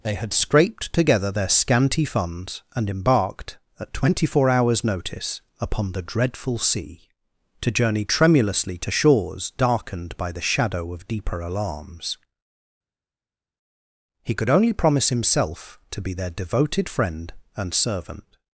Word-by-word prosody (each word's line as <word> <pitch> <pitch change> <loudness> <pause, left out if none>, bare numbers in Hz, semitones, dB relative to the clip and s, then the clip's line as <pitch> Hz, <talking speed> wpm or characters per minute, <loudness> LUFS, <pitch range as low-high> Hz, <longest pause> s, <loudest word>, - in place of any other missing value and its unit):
They 105 -2 -3
had 105 -1 -6
scraped 165 +10 +3
together 110 - +3
their 95 -2 -3
scanty 135 - +4
funds 90 -7 -5
and 110 -4 -2
embarked, 110 +7 0 0.2
at - - -11
twenty 180 -2 +1
four 140 -3 +3
hours' 120 -3 +3
notice, 95 -6 -4 0.2
upon 100 -4 -5
the 95 - -5
dreadful 120 +5 -3
sea, - - -1 0.5
to - - 0
journey 110 -3 +1
tremulously 105 - +3
to - - -6
shores 105 - +2
darkened 110 -9 -2
by 90 -2 -5
the 85 0 -11
shadow 85 +1 -1
of 90 +2 -14
deeper 100 -6 -6
alarms. 85 -3 -6 2.1
He - - -4
could 110 +3 -2
only 220 +10 +5
promise 145 - +3
himself 120 -3 0
to 105 - -7
be 95 -1 -6
their 90 0 -6
devoted 145 - -1
friend 85 0 -4 0.2
and 95 -5 -6
servant. - - -2
105 Hz, 135 wpm, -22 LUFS, 90-130 Hz, 2.1 s, only